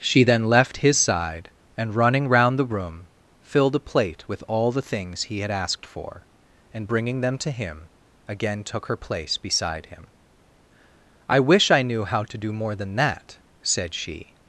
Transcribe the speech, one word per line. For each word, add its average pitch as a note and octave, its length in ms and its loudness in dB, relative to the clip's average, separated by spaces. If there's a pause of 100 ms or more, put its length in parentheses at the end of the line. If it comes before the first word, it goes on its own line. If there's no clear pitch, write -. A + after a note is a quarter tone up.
She - 200 4
then A2+ 220 4
left A#2+ 320 4
his C#3+ 200 4
side, E2 540 -2 (260)
and, A2 180 -4
running B2 320 4
round B2 300 4
the C3+ 80 2
room, F2+ 420 -8 (320)
filled C#3 360 2
a D3 40 2
plate - 480 -2
with G2+ 220 -8
all A2+ 240 2
the C3+ 160 -4
things F2+ 360 -6
he G#2 160 -6
had G2+ 100 -4
asked F#2+ 360 -4
for, - 400 -14 (460)
and, A2 160 -10
bringing A#2 320 -2
them B2+ 200 0
to D3+ 120 -4
him, D#2+ 380 -8 (360)
again G#2 380 -4
took - 220 -8
her A#2 100 -4
place F2 400 -6
beside E2 520 -4
him. - 260 -20 (1120)
'I C3+ 120 6
wish D#3+ 300 4
I D3 120 6
knew A#2 240 -2
how G#2+ 180 -2
to - 140 -10
do G#2+ 160 -4
more A2 220 -4
than G2 200 -6
that,' - 440 -2 (220)
said F2 300 -2
she. - 400 -10 (160)